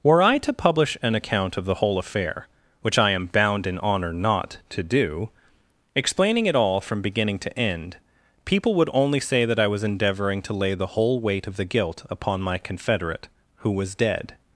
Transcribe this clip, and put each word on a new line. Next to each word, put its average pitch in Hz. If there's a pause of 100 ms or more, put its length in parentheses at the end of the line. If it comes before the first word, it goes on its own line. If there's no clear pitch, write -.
"Were 165
I 247
to 285
publish 156
an 117
account 101
of 92
the 95
whole 101
affair, - (340)
which -
I 104
am 92
bound 101
in 92
honor 95
not 95 (120)
to -
do, 92 (640)
explaining 214
it 160
all 98
from 104
beginning 104
to -
end, 90 (460)
people 202
would 170
only 139
say 123
that 113
I 107
was 104
endeavoring 101
to -
lay 98
the 92
whole 120
weight 101
of 98
the 98
guilt 92
upon 95
my 92
confederate 90 (300)
who -
was 98
dead. - (180)